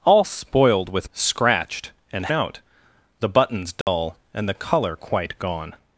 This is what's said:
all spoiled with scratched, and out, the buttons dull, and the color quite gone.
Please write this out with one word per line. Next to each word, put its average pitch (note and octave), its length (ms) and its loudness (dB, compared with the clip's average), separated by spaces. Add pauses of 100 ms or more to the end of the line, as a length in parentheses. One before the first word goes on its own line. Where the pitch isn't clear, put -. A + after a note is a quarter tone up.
all G3+ 200 8
spoiled A#2 640 2
with F#2 240 -4
scratched, - 760 -2 (220)
and G#2+ 180 -6
out, D3+ 300 -4 (600)
the A2 80 -2
buttons G2 440 0
dull, E2 440 -2 (160)
and G2+ 160 -4
the F#2+ 60 -4
color G2+ 420 -2
quite - 420 -4
gone. E2+ 360 -6 (220)